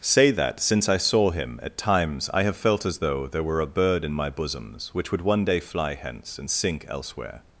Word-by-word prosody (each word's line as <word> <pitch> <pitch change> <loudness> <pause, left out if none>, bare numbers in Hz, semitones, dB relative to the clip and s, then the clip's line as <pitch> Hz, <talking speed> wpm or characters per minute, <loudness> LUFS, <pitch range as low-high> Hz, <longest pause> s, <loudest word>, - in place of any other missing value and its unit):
"Say 140 +1 +7
that, - - -1
since 105 -2 +3
I 95 - +5
saw 100 +2 +4
him, 70 -9 -6
at - - -10
times 85 -8 +1
I 95 - +3
have 100 0 0
felt 105 -2 +1
as 90 - -2
though 70 -1 -2
there 80 +4 -3
were 80 0 -1
a 80 - -2
bird 90 +3 +1
in 75 - -4
my 75 -1 -3
bosoms, 65 - -7
which - - -4
would - - -1
one 105 +2 +2
day 90 - +2
fly 80 -4 -4
hence 70 - -10
and - - -10
sink 75 - 0
elsewhere. - - -9
85 Hz, 230 wpm, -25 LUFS, 75-100 Hz, -, Say